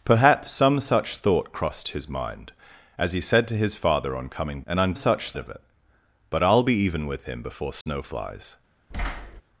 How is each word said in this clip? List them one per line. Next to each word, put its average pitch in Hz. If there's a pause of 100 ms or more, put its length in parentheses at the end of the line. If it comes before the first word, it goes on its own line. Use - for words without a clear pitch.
Perhaps 127
some 139
such -
thought 90
crossed -
his 69
mind, 57 (440)
as 87
he 90
said 117
to 113
his 107
father 69
on 65
coming 71
and 90
I'm 92
such -
of 62
it; - (680)
but 80
I'll 107
be 127
even 85
with 69
him 60
before 67
snow 71
flies." 50 (1040)